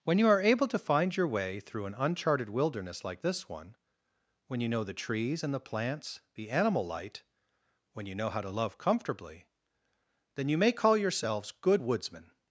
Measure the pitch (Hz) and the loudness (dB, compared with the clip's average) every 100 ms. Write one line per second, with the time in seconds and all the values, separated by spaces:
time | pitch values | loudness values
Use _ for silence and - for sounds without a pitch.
0 | - 185 226 202 208 240 277 214 - 147 | 2 4 6 6 6 4 2 0 2 2
1 | 185 185 170 107 95 101 - 110 98 104 | 2 0 0 0 -2 -4 -8 -6 -6 -2
2 | 139 175 - 139 107 110 156 113 90 85 | -2 0 0 0 0 0 -2 -2 -8 -8
3 | 95 90 170 175 - 80 80 113 _ _ | -8 -4 -4 -4 -10 -12 -12 -20 _ _
4 | _ _ _ _ _ 123 117 117 101 98 | _ _ _ _ _ -4 0 0 -2 -8
5 | - 110 117 160 147 139 - 110 120 147 | -4 -2 -2 -2 -4 -6 -4 -4 -4 -6
6 | - - _ - 107 135 220 160 87 82 | -10 -16 _ -14 -4 0 2 0 -2 -6
7 | 98 - _ _ _ _ _ _ _ 117 | -8 -16 _ _ _ _ _ _ _ -12
8 | 101 95 110 104 98 104 113 - - 226 | -8 -4 -2 -2 -4 -2 -2 0 0 2
9 | - 113 82 80 _ _ _ _ _ _ | 0 -6 -10 -16 _ _ _ _ _ _
10 | _ _ _ - 139 156 214 226 220 220 | _ _ _ -6 0 4 4 6 4 4
11 | 196 - 110 107 - - 180 196 117 117 | 2 -2 -2 -2 -6 -2 2 2 2 -2
12 | - 78 82 _ _ | -4 -14 -20 _ _